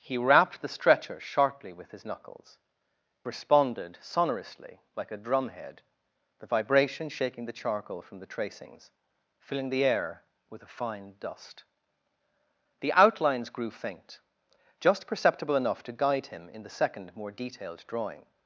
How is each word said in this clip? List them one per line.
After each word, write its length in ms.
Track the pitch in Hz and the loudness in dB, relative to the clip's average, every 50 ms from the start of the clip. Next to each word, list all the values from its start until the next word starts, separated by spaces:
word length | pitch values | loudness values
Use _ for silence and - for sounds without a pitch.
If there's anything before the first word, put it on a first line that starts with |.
| _ | _
He 140 | - 127 | -4 -4
rapped 460 | 123 123 131 139 156 185 180 - - - | 0 6 8 10 10 8 6 0 -10 -10
the 40 | |
stretcher 520 | 135 - - - 175 151 - - - - - | -10 -8 2 6 6 6 6 6 -12 -12 -12
sharply 520 | - - - 147 139 135 - - - 98 87 | -12 -2 2 2 2 2 2 -6 -14 -14 -14
with 180 | 87 87 _ | -14 -14 _
his 120 | - 95 - | -16 -14 -8
knuckles; 540 | 107 95 - - - - - _ - - _ _ _ _ _ _ _ _ _ _ _ _ _ _ | -8 -8 -8 -8 -20 -20 -20 _ -20 -20 _ _ _ _ _ _ _ _ _ _ _ _ _ _
responded 720 | 123 117 - - _ 151 147 143 127 110 98 90 87 87 - | -10 -10 -10 2 _ 6 6 6 4 0 -6 -10 -10 -12 -18
sonorously 800 | - - - 170 175 151 123 98 90 - - _ - - 90 - _ _ _ | -18 -4 0 0 2 2 0 -4 -6 -10 -16 _ -18 -18 -18 -20 _ _ _
like 160 | 110 95 - | -8 -8 -6
a 80 | 110 | -8
drumhead, 640 | 104 107 117 127 135 131 110 90 90 76 67 76 - _ _ _ _ _ _ _ _ _ _ _ | -10 -2 0 0 0 0 -4 -10 -12 -12 -14 -14 -18 _ _ _ _ _ _ _ _ _ _ _
the 80 | _ - | _ -6
vibration 640 | - 117 110 107 107 135 139 143 135 - - 160 147 | -2 -2 -2 0 4 4 4 4 2 -2 -8 -10 -10
shaking 360 | - - 131 127 120 - 120 | -4 -4 -4 -4 -4 -8 -10
the 140 | 113 117 - | -10 -10 -6
charcoal 400 | - 123 107 104 - - 95 87 | -4 -4 -4 -4 -6 -8 -12 -12
from 200 | - - 104 95 | -12 -14 -16 -16
the 80 | 95 | -14
tracings, 640 | _ - - 107 98 - - - - - - - - _ _ _ _ _ _ _ _ _ _ | _ -6 -6 -6 -6 -8 -14 -18 -20 -20 -20 -20 -20 _ _ _ _ _ _ _ _ _ _
filling 300 | _ - 143 139 135 131 | _ -8 -6 -6 -4 -2
the 140 | 135 131 139 | 0 2 2
air 380 | 131 120 104 87 82 90 - _ _ _ _ _ _ | 2 2 2 -2 -4 -8 -12 _ _ _ _ _ _
with 120 | 110 104 | -18 -18
a 160 | - - - | -18 -18 -8
fine 380 | - 123 113 107 101 98 98 98 | -6 -6 -6 -6 -8 -12 -16 -14
dust. 460 | 98 - 92 82 - - - - - - _ _ _ _ _ _ _ _ _ _ _ _ _ _ _ _ _ _ _ _ _ _ _ | _ -10 -10 -10 -10 -16 -20 -20 -20 -20 _ _ _ _ _ _ _ _ _ _ _ _ _ _ _ _ _ _ _ _ _ _ _
The 120 | - 143 | -4 2
outlines 580 | - 175 196 220 220 - 165 147 135 123 117 - | 6 8 8 8 6 4 2 2 2 2 -4 -6
grew 220 | - - 117 110 | -6 -6 -6 -6
faint, 480 | - - - 110 90 82 _ - - - _ _ _ _ _ _ _ _ _ _ _ _ | -6 -8 -10 -10 -10 -10 _ -20 -20 -20 _ _ _ _ _ _ _ _ _ _ _ _
just 280 | - 180 196 - - | 4 4 4 4 -4
perceptible 480 | - 226 - - 175 - - 160 147 147 | -8 -8 2 2 2 2 2 -4 0 0
enough 260 | 135 127 113 95 - - | 0 2 0 -2 -2 -6
to 80 | - | -14
guide 360 | 120 - 143 139 139 135 131 | -4 0 0 0 0 0 -4
him 200 | - - 85 85 87 | -8 -14 -14 -14 -16
in 120 | - 110 | -16 -16
the 80 | 104 101 | -16 -14
second 460 | - - 156 127 - - 92 90 - | -2 -2 -2 -2 -2 -10 -14 -14 -12
more 160 | 113 104 104 | -10 -12 -10
detailed 520 | 104 104 123 123 - - 101 90 85 82 - | -8 -8 -10 -10 -8 -10 -10 -10 -10 -12 -12
drawing. 380 | - 117 117 110 95 73 78 - _ _ _ _ | -8 -6 -6 -6 -6 -8 -12 -18 _ _ _ _